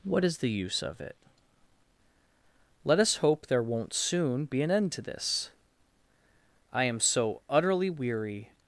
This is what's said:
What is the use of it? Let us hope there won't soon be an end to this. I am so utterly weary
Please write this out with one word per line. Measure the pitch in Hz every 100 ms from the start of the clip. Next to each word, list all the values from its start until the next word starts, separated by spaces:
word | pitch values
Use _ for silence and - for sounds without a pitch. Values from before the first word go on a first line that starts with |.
What | 196 190
is | 185 160
the | 127
use | 104 92 -
of | - -
it? | - - _ _ _ _ _ _ _ _ _ _ _ _ _ _ _ _
Let | - 170
us | 220 -
hope | 151 156 -
there | 127
won't | 117 117 107
soon | - - 175 156 123
be | 151 131
an | 156
end | 202 190
to | -
this. | - - - - - _ _ _ _ _ _ _ _ _ _ _ _
I | 123
am | 127 113
so | - 131 113 - -
utterly | 143 180 185 190
weary | 160 123 113 107 104 110 _